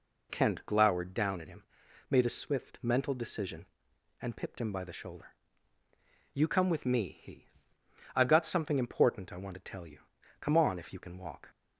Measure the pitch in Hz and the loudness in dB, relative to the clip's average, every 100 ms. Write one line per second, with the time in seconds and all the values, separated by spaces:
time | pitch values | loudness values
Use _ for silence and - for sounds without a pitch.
0 | _ _ _ - 123 92 - 107 107 90 | _ _ _ 0 2 2 0 4 6 4
1 | 90 92 101 92 80 85 _ _ _ - | -2 -2 -2 -2 -8 -14 _ _ _ -20
2 | _ 135 120 - - 139 - - 117 123 | _ 4 4 -2 -2 -4 -4 -6 0 0
3 | 135 131 117 - 95 85 90 _ _ _ | 0 -4 -4 -4 -6 -6 -14 _ _ _
4 | _ _ 123 - 170 - 113 95 90 - | _ _ -8 -4 -8 -4 -4 -4 -6 -10
5 | 95 85 - _ _ _ _ _ _ _ | -12 -12 -16 _ _ _ _ _ _ _
6 | _ _ _ 135 156 - 185 165 127 123 | _ _ _ -2 0 2 2 0 0 0
7 | 95 - - - _ _ _ _ _ _ | 0 -8 -16 -18 _ _ _ _ _ _
8 | - - 127 156 - 170 156 143 120 - | -6 0 4 4 4 -2 0 -2 -2 4
9 | 131 - 90 90 95 87 - 95 85 73 | 4 4 -10 -8 -8 -10 -10 -10 -12 -16
10 | _ _ _ _ - 160 139 90 - 95 | _ _ _ _ 2 4 4 0 -8 -12
11 | 92 90 90 73 - _ _ | -10 -10 -10 -12 -18 _ _